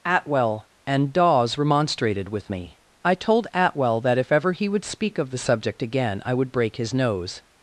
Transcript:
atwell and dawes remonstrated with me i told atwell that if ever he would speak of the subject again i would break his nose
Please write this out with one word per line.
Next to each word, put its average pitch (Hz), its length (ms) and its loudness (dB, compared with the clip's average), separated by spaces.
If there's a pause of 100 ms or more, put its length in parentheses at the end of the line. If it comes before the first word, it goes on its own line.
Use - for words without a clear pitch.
atwell 135 600 0 (220)
and 139 260 0
dawes 143 460 4
remonstrated 143 680 0
with 104 220 -8
me 90 300 -8 (240)
i 180 120 2
told 226 380 0
atwell 135 460 2
that 123 180 2
if 127 140 0
ever 151 220 2
he 202 160 -4
would 202 160 -2
speak - 340 -4
of 135 120 -4
the 127 80 -8
subject 113 440 -2
again 117 420 -2
i 127 100 -2
would 127 180 -2
break 117 240 0
his 113 160 -4
nose 110 480 -2 (220)